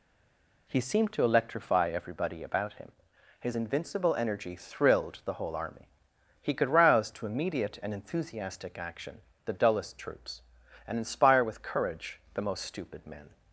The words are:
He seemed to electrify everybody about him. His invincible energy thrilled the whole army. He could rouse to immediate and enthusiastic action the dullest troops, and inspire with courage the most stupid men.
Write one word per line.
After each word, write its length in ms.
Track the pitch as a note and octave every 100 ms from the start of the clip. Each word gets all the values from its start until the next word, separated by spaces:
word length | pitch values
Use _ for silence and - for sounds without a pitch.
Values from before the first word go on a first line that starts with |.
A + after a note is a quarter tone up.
| _ _ _ _ _ _ _
He 120 | C3
seemed 320 | - G#3+ G#3+
to 100 | -
electrify 640 | A#2+ A2+ A2+ A2 - F#2 E2+
everybody 520 | E2+ - E2+ E2+ E2+
about 320 | D#2 F#2+ G#2
him. 160 | - - _ _ _ _ _
His 160 | B2
invincible 640 | A#2 A2+ C#3 F3 G3 F3+ D3
energy 400 | A#2 G2+ F2+ F2
thrilled 640 | - - C#3+ G2+ E2 -
the 100 | -
whole 200 | F#2 F2+
army. 320 | D#2+ D#2+ - - _ _ _ _ _
He 120 | -
could 160 | C#3 C3
rouse 420 | D#3 E3 A#2+ G#2+
to 140 | - G#2+
immediate 520 | A#2 F3+ D3+ G2+ -
and 100 | G#2
enthusiastic 800 | G2+ - E3 C#3+ A2+ G2 - F#2 -
action 420 | E2+ - - - _ _ -
the 60 |
dullest 480 | G2+ A#2 G#2+ - -
troops, 420 | - - - - _ _ _ - -
and 100 | A2+
inspire 460 | A2+ - C3+ C3
with 180 | A2+ -
courage 600 | - - G2+ E2 - - _
the 100 | -
most 220 | G#2 F#2+
stupid 420 | - - E2+ D#2 -
men. 280 | D2+ D2+ _ _